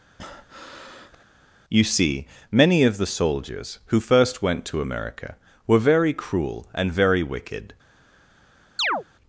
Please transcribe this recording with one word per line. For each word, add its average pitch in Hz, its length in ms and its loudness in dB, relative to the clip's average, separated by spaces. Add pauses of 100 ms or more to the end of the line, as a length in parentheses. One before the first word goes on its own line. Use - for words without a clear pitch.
(1700)
You 110 140 4
see, 73 420 0 (240)
many 151 360 4
of 107 120 2
the 98 100 -2
soldiers 67 800 -4
who 113 120 2
first 123 460 2
went 87 240 -2
to 78 160 -4
America 58 560 -10 (280)
were 110 140 4
very 156 340 2
cruel 67 640 -6
and 92 160 -2
very 92 320 2
wicked. 62 500 -10 (1600)